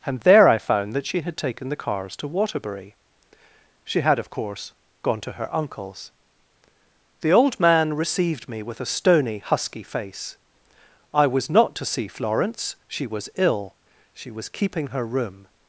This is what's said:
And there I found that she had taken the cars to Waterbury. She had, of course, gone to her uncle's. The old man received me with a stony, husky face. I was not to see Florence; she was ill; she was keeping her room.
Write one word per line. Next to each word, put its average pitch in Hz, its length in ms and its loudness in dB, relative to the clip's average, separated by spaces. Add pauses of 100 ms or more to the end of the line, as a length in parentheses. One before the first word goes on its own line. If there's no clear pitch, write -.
And 131 160 -4
there 196 260 10
I 117 100 6
found 104 380 0
that 135 100 -2
she 175 160 -4
had 165 160 -8
taken 127 320 -6
the 143 60 -4
cars 98 440 -6
to 147 100 -8
Waterbury. 110 680 -4 (880)
She - 160 -2
had, 139 180 2
of 113 120 -8
course, 104 420 -8 (300)
gone 110 200 0
to - 100 -10
her - 220 -6
uncle's. 113 580 -8 (1080)
The 160 100 0
old 247 280 4
man 160 340 4
received 165 540 -2
me 110 140 -8
with 113 180 -10
a 131 60 -4
stony, 135 540 2
husky - 440 -2
face. - 540 -10 (760)
I 147 140 4
was 127 220 0
not 196 260 4
to 131 100 -8
see 110 220 -4
Florence; 123 680 -2 (120)
she - 180 -6
was 104 300 -6
ill; 110 380 0 (400)
she - 160 -14
was 110 180 -10
keeping 160 400 -4
her 120 180 -4
room. 110 420 -4 (200)